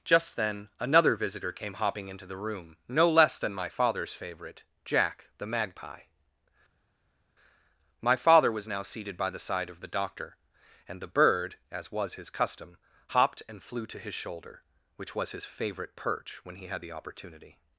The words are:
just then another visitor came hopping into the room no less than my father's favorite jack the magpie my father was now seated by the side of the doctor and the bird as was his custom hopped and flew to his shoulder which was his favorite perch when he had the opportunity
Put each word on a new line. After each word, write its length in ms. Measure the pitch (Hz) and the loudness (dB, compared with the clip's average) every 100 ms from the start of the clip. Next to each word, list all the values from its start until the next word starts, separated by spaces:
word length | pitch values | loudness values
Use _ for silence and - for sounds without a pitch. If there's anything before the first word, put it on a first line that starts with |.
just 320 | - 165 - | 4 2 2
then 340 | - 107 104 104 _ | -4 -2 -4 -12 _
another 360 | 127 160 156 | 4 6 6
visitor 360 | 107 104 98 92 | 2 -2 -2 -6
came 240 | - 107 | -6 -10
hopping 340 | 95 107 104 95 | -2 -2 -2 -8
into 180 | 95 92 | -10 -10
the 100 | 95 | -6
room 400 | 107 101 82 82 - | -6 -6 -10 -18 -4
no 220 | 135 170 | 4 6
less 280 | 160 151 - | 8 6 4
than 160 | 110 | -4
my 160 | 98 90 | -2 -6
father's 440 | - 123 98 85 | 2 2 2 -6
favorite 500 | - 90 82 82 - _ _ | -8 -10 -10 -14 -14 _ _
jack 440 | - 139 87 - - _ | 0 2 2 -2 -20 _
the 80 | 110 | -4
magpie 560 | 117 104 - 76 - - _ _ _ _ _ _ _ _ _ _ _ _ _ _ _ _ _ _ _ | -2 -2 -6 -12 -14 -18 _ _ _ _ _ _ _ _ _ _ _ _ _ _ _ _ _ _ _
my 140 | 120 | 2
father 360 | 127 - 165 131 | 4 10 10 8
was 160 | 110 101 | 0 -2
now 160 | 101 | -4
seated 340 | 98 113 101 90 | -4 -6 -8 -2
by 120 | 95 | -2
the 100 | 90 | -2
side 300 | - 92 90 | -4 -2 -4
of 120 | 85 | -10
the 60 | 90 | -6
doctor 500 | 101 98 - 80 _ _ _ _ - - | -4 -4 -6 -12 _ _ _ _ -20 -14
and 140 | 95 | -10
the 60 | 90 | -4
bird 480 | 139 147 90 90 - _ | 4 4 4 -4 -10 _
as 200 | 87 - | -12 -6
was 220 | 104 98 | -4 -4
his 160 | - 85 | -6 -12
custom 480 | - 120 - 82 87 _ _ _ | -2 -2 -2 -14 -18 _ _ _
hopped 320 | 127 131 - - | 4 4 2 -14
and 140 | 104 | -14
flew 240 | - 120 110 | -8 -8 -8
to 120 | 101 | -10
his 160 | 107 | -8
shoulder 480 | - 98 85 - - _ _ _ - | -8 -6 -8 -12 -18 _ _ _ -12
which 180 | 98 | -6
was 160 | 107 92 | -4 -4
his 140 | 87 | -6
favorite 520 | - - 110 90 87 | -12 -6 -6 -4 -10
perch 460 | - 120 92 - - | -6 -4 -4 -8 -14
when 140 | 90 92 | -14 -14
he 100 | 92 | -8
had 160 | 92 | -8
the 120 | 82 | -8
opportunity 680 | 80 - - 92 78 82 _ _ | -10 -10 -12 -16 -16 -20 _ _